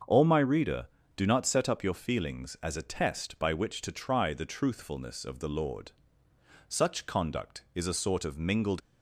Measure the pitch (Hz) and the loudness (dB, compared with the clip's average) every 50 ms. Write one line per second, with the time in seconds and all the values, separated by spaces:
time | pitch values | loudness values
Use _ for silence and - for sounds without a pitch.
0 | - - - 127 151 165 160 151 139 127 143 165 147 92 67 60 58 - _ _ | 2 6 6 8 8 8 6 6 6 4 2 2 2 0 -2 -4 -4 -10 _ _
1 | _ _ _ - 98 98 117 131 - - - 131 127 - 117 - - 95 87 - | _ _ _ 0 4 4 4 4 2 2 2 2 2 2 0 0 0 -2 -2 -2
2 | - - 123 113 82 71 65 64 64 - - - - 82 71 78 - - - - | -2 0 0 0 0 -2 -4 -8 -10 -12 -12 -6 -6 -4 -4 -4 -8 -8 -4 0
3 | - 90 - - - - - _ 80 80 80 80 98 - - - - 98 80 - | 0 0 0 -4 -10 -12 -4 _ 0 0 2 2 -2 -2 -4 -8 -10 -8 -10 -10
4 | - - 131 123 101 80 73 64 80 - - - 139 135 117 - - - 73 67 | -4 -2 0 2 2 0 0 -4 -6 -8 -4 0 0 0 0 -2 -8 -8 -8 -6
5 | 64 60 - - - - 64 64 - 76 73 78 78 69 60 50 50 - _ _ | -6 -10 -10 -10 -10 -10 -8 -6 -6 -4 -2 -2 -2 -4 -6 -8 -12 -16 _ _
6 | _ _ _ _ _ _ _ _ _ _ - - - _ - - 151 175 - - | _ _ _ _ _ _ _ _ _ _ -20 -20 -16 _ 0 0 0 2 0 -6
7 | - - - 101 87 78 - 67 - _ _ - _ _ _ 87 85 90 85 - | -10 -2 -2 0 0 0 -2 -6 -8 _ _ -20 _ _ _ -4 -2 -2 -2 0
8 | - 101 92 90 - 80 67 76 80 90 101 113 110 104 95 82 _ _ _ _ | 0 0 0 0 0 -4 -4 -2 -2 0 2 2 2 0 -2 -2 _ _ _ _